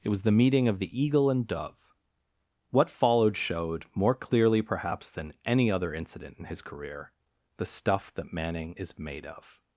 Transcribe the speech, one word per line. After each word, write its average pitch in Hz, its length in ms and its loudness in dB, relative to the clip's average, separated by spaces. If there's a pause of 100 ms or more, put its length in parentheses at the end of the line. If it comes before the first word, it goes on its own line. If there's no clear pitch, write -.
It 110 60 -2
was 98 140 -2
the 107 80 4
meeting 127 360 6
of 101 120 0
the 98 200 -6
eagle 143 300 2
and 127 160 0
dove. - 480 -8 (760)
What 139 180 2
followed 117 460 4
showed, 82 580 -4
more 104 220 2
clearly 113 460 4
perhaps - 480 -6
than 78 240 -10 (120)
any 123 240 2
other 90 240 0
incident 78 460 -10
in - 60 -10
his - 160 -10
career, 71 500 -12 (460)
the - 80 -4
stuff - 480 -2
that - 180 -10
Manning 82 440 -6
is 92 220 -10
made 76 280 -10
of. - 340 -18 (160)